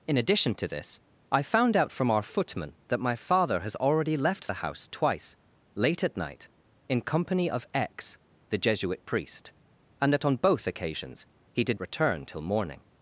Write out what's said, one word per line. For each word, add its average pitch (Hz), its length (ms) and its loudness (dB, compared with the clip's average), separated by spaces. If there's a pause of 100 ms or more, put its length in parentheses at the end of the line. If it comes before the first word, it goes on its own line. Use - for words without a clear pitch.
In 143 100 2
addition 127 380 2
to 95 120 -2
this, - 320 -6 (320)
I 139 120 2
found 226 340 4
out 160 140 4
from 123 200 0
our 107 120 4
footman, 85 520 -4 (140)
that 120 100 0
my 120 160 0
father 143 460 2
has 104 160 -6
already 156 400 2
left 156 320 0
the 92 180 -4
house 73 240 -6
twice, - 480 -2 (380)
late 139 280 2
at - 140 -2
night, 73 320 -6 (400)
in 123 140 2
company 180 480 0
of 123 240 -4
X, - 420 -2 (320)
the 104 80 0
Jesuit 98 480 0
priest, - 480 -6 (480)
and 143 120 4
that 143 120 0
on 139 120 4
both 180 300 2
occasions 80 600 -6 (260)
he 120 100 0
did 117 160 0
return 92 460 -2
till 80 160 -8
morning. 87 420 -2 (180)